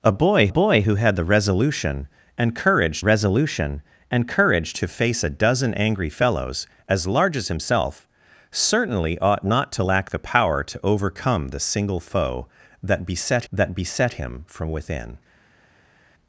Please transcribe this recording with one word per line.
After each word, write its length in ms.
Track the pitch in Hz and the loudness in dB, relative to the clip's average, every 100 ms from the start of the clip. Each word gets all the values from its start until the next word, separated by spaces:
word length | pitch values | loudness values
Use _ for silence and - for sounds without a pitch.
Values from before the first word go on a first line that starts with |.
A 80 | 110 | 2
boy 360 | 104 170 202 101 | 4 2 4 4
boy 340 | 156 214 135 | 4 4 4
who 140 | 101 | 4
had 200 | 101 113 | 4 4
the 80 | 90 | 2
resolution 840 | 82 104 101 92 143 - 80 69 71 _ _ - | 2 2 4 2 0 0 -4 -4 -8 _ _ -2
and 180 | 120 | -2
courage 480 | 117 190 180 85 - | 0 2 4 2 0
resolution 800 | 104 107 101 104 156 - 73 73 - _ _ | 2 2 4 2 0 -2 -4 -6 -12 _ _
and 180 | 123 120 | -2 0
courage 460 | - 196 90 80 | 2 2 2 0
to 140 | - 92 | -6 -6
face 360 | - 120 117 | 0 -2 0
a 60 | 76 | -4
dozen 440 | 71 107 127 131 | 0 0 2 -2
angry 360 | - 107 101 80 | 0 0 0 -4
fellows 560 | - 123 82 65 65 - _ - | 0 0 0 -4 -8 -12 _ -2
as 200 | 95 87 | -2 0
large 280 | 123 185 | 0 0
as 140 | 143 98 | -2 -4
himself, 560 | 82 - 117 67 - _ _ _ - _ | -6 0 0 0 -6 _ _ _ -20 _
certainly 680 | - - 220 220 104 80 85 | -4 0 0 0 0 0 0
ought 240 | 98 104 | 2 2
not 300 | 98 120 - | 0 0 -2
to 100 | - | -2
lack 300 | 95 95 95 | 2 0 0
the 80 | - | -8
power 440 | - 120 98 71 | 0 2 2 0
to 160 | 73 - | -4 -4
overcome 680 | 95 104 98 - 131 104 69 | 0 0 0 -2 -2 0 -2
the 100 | 69 | -6
single 400 | - 104 101 90 | -4 -2 -2 -4
foe 460 | - 98 69 64 62 _ - _ | -2 -2 -2 -4 -10 _ -20 _
that 220 | 92 90 | -2 -2
beset 400 | 90 87 - 120 - | -2 -6 -2 -4 -2
that 220 | 92 90 | -2 0
beset 400 | 90 87 - 123 | 0 -6 -2 -2
him 320 | - 65 64 78 | -2 -10 -10 -16
from 240 | - 80 | -8 -6
within. 480 | 78 - 73 57 65 _ _ _ _ _ _ _ _ _ _ | -6 -6 -8 -8 -16 _ _ _ _ _ _ _ _ _ _